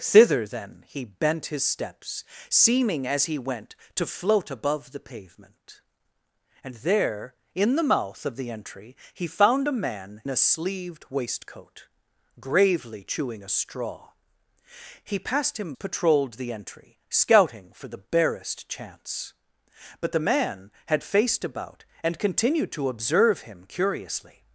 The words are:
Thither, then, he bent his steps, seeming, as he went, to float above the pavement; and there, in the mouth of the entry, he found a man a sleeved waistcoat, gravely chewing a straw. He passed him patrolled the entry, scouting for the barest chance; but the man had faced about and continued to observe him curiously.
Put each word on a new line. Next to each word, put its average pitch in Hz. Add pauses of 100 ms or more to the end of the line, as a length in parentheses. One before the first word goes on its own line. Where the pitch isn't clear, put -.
Thither, 165
then, 101
he 135
bent 151
his 143
steps, - (260)
seeming, 226
as 139
he 156
went, 120 (180)
to -
float 202
above 139
the 139
pavement; - (840)
and 131
there, 120 (180)
in 214
the 320
mouth 127
of 127
the 123
entry, 110 (160)
he 175
found 254
a 262
man 104
a 131
sleeved 175
waistcoat, - (540)
gravely 131
chewing 117
a 98
straw. - (960)
He 196
passed 254
him 180
patrolled 143
the 120
entry, - (120)
scouting 139
for -
the 107
barest 151
chance; - (720)
but 165
the 160
man 156 (160)
had -
faced 226
about 110 (180)
and 165
continued 220
to 139
observe 147
him 90
curiously. 151 (100)